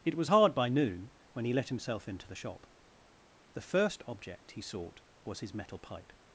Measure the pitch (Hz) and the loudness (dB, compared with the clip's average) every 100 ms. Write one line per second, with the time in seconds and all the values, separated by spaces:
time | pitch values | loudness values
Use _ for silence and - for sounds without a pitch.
0 | 165 156 151 214 208 135 123 131 131 90 | 0 0 6 8 8 6 2 4 2 0
1 | 101 - - 120 117 127 123 123 - 107 | -10 -16 -12 -4 0 0 0 -4 -4 -6
2 | - 95 - 92 117 87 - - - - | -6 -10 -10 -10 -10 -12 -18 -20 -20 -20
3 | - - - - - - - 180 208 - | -20 -20 -20 -20 -12 -12 0 2 2 0
4 | - 110 - 90 - - - 98 85 - | -10 -10 -10 -14 -12 -12 -8 -8 -8 -12
5 | - - - 101 107 101 87 92 - 87 | -20 -14 -10 -8 -8 -8 -10 -12 -12 -14
6 | 95 - - | -14 -20 -20